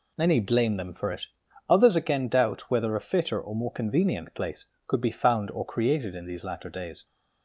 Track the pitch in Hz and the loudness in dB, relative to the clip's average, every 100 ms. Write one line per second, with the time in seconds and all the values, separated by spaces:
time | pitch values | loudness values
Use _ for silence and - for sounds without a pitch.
0 | _ - 170 143 101 120 117 101 90 - | _ 0 2 2 4 2 2 0 -6 -6
1 | 101 90 - _ _ - - 190 233 170 | -6 -6 -10 _ _ -20 2 6 6 4
2 | - 139 127 127 113 120 - 120 110 107 | 0 -2 2 2 2 -2 -2 0 2 -2
3 | - 185 - 107 101 110 120 - 110 135 | 0 -2 0 -4 -4 -6 -4 -4 0 2
4 | 196 95 78 - 90 - - _ - 120 | 0 -2 -6 -6 -6 -6 -16 _ -4 0
5 | 120 - 123 117 101 117 - - 117 151 | 0 2 2 2 -2 -6 -6 0 0 0
6 | 113 90 87 90 95 85 90 92 87 82 | -2 -8 -8 -6 -6 -8 -8 -8 -8 -10
7 | - _ _ _ | -16 _ _ _